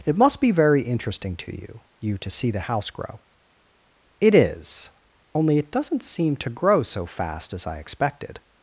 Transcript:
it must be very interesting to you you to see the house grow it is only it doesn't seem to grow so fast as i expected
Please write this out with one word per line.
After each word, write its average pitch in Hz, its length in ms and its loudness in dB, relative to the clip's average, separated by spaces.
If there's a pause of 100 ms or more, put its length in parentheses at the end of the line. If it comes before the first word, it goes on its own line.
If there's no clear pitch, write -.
it 156 120 0
must 254 240 4
be 247 100 4
very 151 300 6
interesting 113 560 -4
to - 140 -12
you 92 300 -14 (200)
you 107 160 -2
to 95 140 -8
see 123 200 0
the 101 200 -6
house 110 180 -4
grow - 300 -12 (1000)
it 208 120 6
is - 580 2 (440)
only 156 220 2
it 147 160 -2
doesn't 277 300 -2
seem 156 340 0
to - 120 -8
grow 175 340 2
so 95 220 -6
fast 80 480 -8
as 92 140 -6
i 80 120 -8
expected - 600 -6 (240)